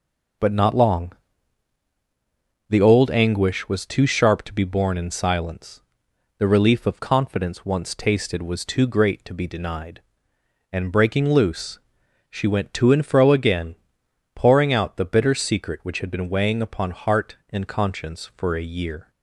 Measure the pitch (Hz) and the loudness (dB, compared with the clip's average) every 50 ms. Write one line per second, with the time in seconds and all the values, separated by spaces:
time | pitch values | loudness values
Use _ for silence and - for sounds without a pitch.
0 | _ _ _ _ _ _ _ _ 107 104 101 104 101 110 - - 120 110 92 85 | _ _ _ _ _ _ _ _ -2 0 2 2 2 2 4 4 4 4 2 -2
1 | 87 90 - _ _ _ _ _ _ _ _ _ _ _ _ _ _ _ _ _ | -4 -10 -14 _ _ _ _ _ _ _ _ _ _ _ _ _ _ _ _ _
2 | _ _ _ _ _ _ _ _ _ _ _ _ _ _ 107 104 98 110 113 123 | _ _ _ _ _ _ _ _ _ _ _ _ _ _ 2 4 6 6 6 6
3 | 135 - - 117 113 113 107 98 98 95 92 - - - 98 92 - _ - - | 6 2 2 0 2 2 2 2 0 0 0 -4 -6 -6 -6 -6 -6 _ 0 0
4 | 135 135 - - 123 110 104 - - - - - 98 90 92 98 95 95 92 90 | 0 0 2 2 4 4 4 2 -2 -8 -4 -4 -4 -2 0 0 0 0 -2 -4
5 | 87 87 - - - 90 90 87 82 82 80 - - - - _ _ _ _ _ | -4 -6 -6 -4 -2 0 0 -2 -4 -6 -10 -14 -18 -20 -20 _ _ _ _ _
6 | _ _ _ _ _ _ _ _ 104 98 101 101 101 110 120 - - 104 - _ | _ _ _ _ _ _ _ _ 2 4 4 4 6 4 2 2 0 -4 -4 _
7 | - - 135 131 135 - - 98 92 87 85 - - 98 92 92 85 - - - | -4 0 0 0 0 -2 -4 -4 -4 -4 -6 -10 -6 -4 -4 -4 -4 -8 -12 -4
8 | - 110 104 98 - - - 85 87 85 90 87 - - - - 127 127 113 104 | -2 -2 -2 -2 -4 -6 -8 -8 -6 -6 -8 -8 -8 -6 0 0 0 0 2 2
9 | 107 101 - _ _ - 90 87 90 85 - 85 85 85 82 80 78 85 87 - | 2 2 0 _ _ -14 -8 -8 -8 -8 -8 -8 -8 -8 -8 -8 -10 -14 -18 -20
10 | _ _ _ _ _ _ _ _ _ _ _ _ _ _ - 92 92 90 90 104 | _ _ _ _ _ _ _ _ _ _ _ _ _ _ -6 -4 -4 0 2 2
11 | 110 110 - 139 143 143 147 143 113 87 - - - - - _ _ _ _ _ | 2 2 2 0 0 2 4 4 2 2 -2 -6 -12 -14 -16 _ _ _ _ _
12 | _ _ _ _ _ _ - - - 104 101 101 98 - - - 127 120 139 151 | _ _ _ _ _ _ -10 -4 -2 0 0 -2 -4 -4 -2 2 4 4 4 4
13 | 147 - - 135 131 139 143 139 123 113 92 85 82 82 85 _ _ _ _ _ | 0 0 2 4 6 4 4 4 2 0 0 0 -4 -8 -12 _ _ _ _ _
14 | _ _ _ _ _ _ _ - - 120 131 143 147 143 131 113 95 - _ - | _ _ _ _ _ _ _ 2 4 4 4 4 4 2 0 0 -2 -2 _ -6
15 | 92 87 - 113 113 135 131 - - - 113 95 - - 78 - _ 90 87 - | -6 2 2 2 2 2 -2 -2 -2 -2 -2 -2 -2 -6 -10 -8 _ -8 -8 -6
16 | - 92 90 90 92 87 95 95 101 104 110 113 113 - - - 98 92 90 - | -8 -6 -6 -6 -6 -2 -2 0 0 0 0 -2 -4 -6 -4 -6 -6 -6 -6 -6
17 | - 110 107 107 - - - _ _ _ - 101 98 - - - 104 98 98 - | -2 0 0 0 0 -4 -18 _ _ _ -6 -6 -6 -4 -2 -2 -2 -2 -4 -6
18 | - 80 82 - - - _ _ - 90 82 82 82 82 85 87 87 82 78 78 | -12 -12 -12 -12 -16 -18 _ _ -4 -2 -2 -4 -6 -6 -6 -6 -6 -6 -8 -10
19 | - _ _ _ | -16 _ _ _